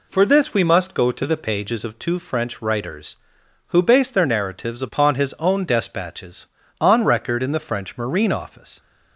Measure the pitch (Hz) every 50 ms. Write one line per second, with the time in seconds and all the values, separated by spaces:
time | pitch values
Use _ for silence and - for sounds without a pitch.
0 | _ _ - 190 196 196 277 302 277 - - 202 180 165 165 180 185 - - -
1 | 123 123 123 - 151 147 160 - - 113 107 101 104 104 120 107 - 110 107 _
2 | - 170 175 180 - - - 120 117 120 - - 117 110 110 107 - 87 78 76
3 | 76 - - _ _ _ _ _ _ _ _ _ _ _ - 175 175 202 240 277
4 | 262 - - 196 170 135 117 107 101 95 92 - - 117 117 120 131 117 - -
5 | 147 147 135 127 143 131 - - 160 180 190 196 185 - 123 117 110 - - 104
6 | 90 85 - - - 87 87 - - _ _ _ _ _ _ _ 151 180 214 240
7 | 220 151 123 110 - - 123 120 127 135 151 151 - - 113 101 98 - - -
8 | 120 127 151 190 226 208 135 90 80 - - - - - - - _ _ _ _
9 | _ _ _